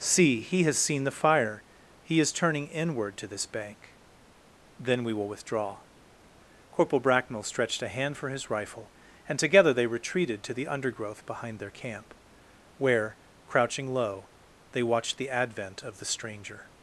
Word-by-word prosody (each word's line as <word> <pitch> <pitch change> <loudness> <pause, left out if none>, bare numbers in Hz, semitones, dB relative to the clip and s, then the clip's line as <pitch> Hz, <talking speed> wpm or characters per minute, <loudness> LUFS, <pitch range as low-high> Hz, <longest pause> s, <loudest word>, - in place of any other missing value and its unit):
See, 145 -11 +6
he 180 +9 +2
has 150 -3 +3
seen 145 -3 +3
the 135 - -2
fire, 135 -10 +4 0.4
he 160 0 +2
is 150 -2 +5
turning 160 -4 +1
inward 155 - -3
to - - -8
this 100 -1 -4
bank." 105 -1 -11 0.8
"Then 125 0 +1
we 115 -1 -2
will 105 -1 -3
withdraw." 105 0 -5 0.9
Corporal - - +3
Bracknell 125 -4 +2
stretched - - -1
a - - -3
hand 140 +2 -3
for 145 - -6
his 135 0 -7
rifle, 105 -2 -6 0.4
and 150 - -2
together 160 0 +8
they 120 -1 +3
retreated 120 - -2
to - - -6
the 130 +4 -4
undergrowth 125 -7 -5
behind 115 -2 -9
their 100 - -9
camp, 100 - -12 0.6
where, 120 -5 +2 0.3
crouching 130 +2 +1
low, 100 -7 -3 0.4
they 125 - -1
watched 115 0 +1
the 130 +1 -5
advent 115 -6 -3
of - - -12
the - - -14
stranger. 105 -3 -6
125 Hz, 160 wpm, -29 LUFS, 105-145 Hz, 0.9 s, together